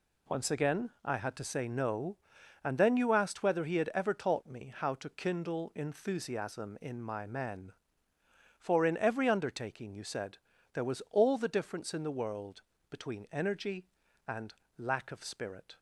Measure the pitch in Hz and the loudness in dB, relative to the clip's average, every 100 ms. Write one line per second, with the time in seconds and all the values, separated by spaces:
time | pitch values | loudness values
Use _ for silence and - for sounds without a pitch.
0 | _ _ _ 139 - 143 143 175 240 _ | _ _ _ -2 0 2 4 4 -2 _
1 | - 127 123 - 131 143 120 120 127 107 | -4 -2 -2 -6 -4 -2 -2 0 0 0
2 | 156 208 _ - - - 147 131 214 247 | -4 -8 _ -20 -20 -6 -4 6 6 6
3 | 247 214 196 - 202 175 160 170 156 190 | 4 4 2 2 2 2 2 0 2 0
4 | 190 196 190 165 - 127 131 - 147 139 | 0 0 2 0 -2 -12 -12 -4 -2 -2
5 | 156 - 180 175 170 165 165 - 151 147 | -8 -4 -2 0 -2 -4 -4 -4 -6 -4
6 | - 185 - 117 104 - 104 104 139 120 | -4 -4 -2 -4 -4 -6 -8 -8 -10 -8
7 | 113 107 104 127 127 98 92 - _ _ | -6 -6 -4 -4 -4 -6 -12 -18 _ _
8 | _ _ _ _ _ _ - 170 165 170 | _ _ _ _ _ _ 2 4 6 4
9 | 214 240 262 208 147 - 113 - 110 101 | 2 4 2 4 0 -2 -8 -8 -10 -8
10 | 104 117 104 - _ _ _ - 123 131 | -6 -4 -4 -8 _ _ _ -4 -2 -2
11 | - 208 240 262 226 202 - 180 - 165 | 2 6 6 6 2 0 -2 -8 -4 -4
12 | 151 135 110 104 101 95 _ _ _ - | -2 -2 -2 -4 -8 -12 _ _ _ -10
13 | 143 107 104 143 190 190 208 185 180 _ | -8 -8 -6 -2 0 -2 -4 -6 -12 _
14 | _ _ - 113 110 - _ - 120 131 | _ _ -8 -6 -8 -14 _ -6 0 0
15 | - 123 - - 107 95 - - | -2 -12 -12 -8 -8 -8 -16 -20